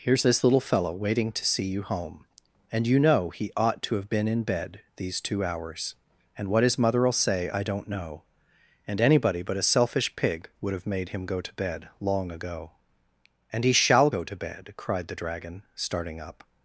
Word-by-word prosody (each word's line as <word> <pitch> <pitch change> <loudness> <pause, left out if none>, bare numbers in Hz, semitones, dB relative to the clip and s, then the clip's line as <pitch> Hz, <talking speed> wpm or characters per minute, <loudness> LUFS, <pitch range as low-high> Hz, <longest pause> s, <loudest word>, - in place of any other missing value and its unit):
"Here's 130 0 +4
this 120 0 +4
little 130 +1 +6
fellow 90 -9 0
waiting 110 +4 -1
to - - -3
see 95 - +2
you 95 +1 -3
home, 95 -2 -7 0.5
and 115 +1 0
you 135 +3 +5
KNOW 140 - +4
he 105 +3 -6
ought 115 0 +1
to 115 - -1
have 100 0 -5
been 110 0 0
in 115 0 0
bed - - -4 0.2
these 90 -1 -4
two 100 -1 -2
hours, 85 -3 -5 0.4
and 100 - -5
what 110 +4 +3
his 125 -1 +4
mother'll 125 +1 +4
say 95 -6 +1
I 100 0 -2
don't 100 0 -5
know, 85 -7 -8 0.6
and 105 0 -4
anybody 115 -9 +5
but 95 - -4
a 95 - +4
selfish 120 -2 +2
pig - - -2
would 100 - -3
have 95 -1 -7
MADE 95 -3 -3
him 95 -2 -7
go 90 0 -3
to 90 - -10
bed 80 -4 -6
long 100 -2 -2
ago" 85 -1 -10 0.8
"And 115 +2 -2
he 130 - +6
SHALL 140 +3 +7
go 85 - -2
to - - -9
bed!" - - -10
cried - - -4
the - - -8
dragon, 85 +3 -8
starting 85 -2 -4
up. 75 - -14
100 Hz, 200 wpm, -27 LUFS, 90-115 Hz, 0.8 s, SHALL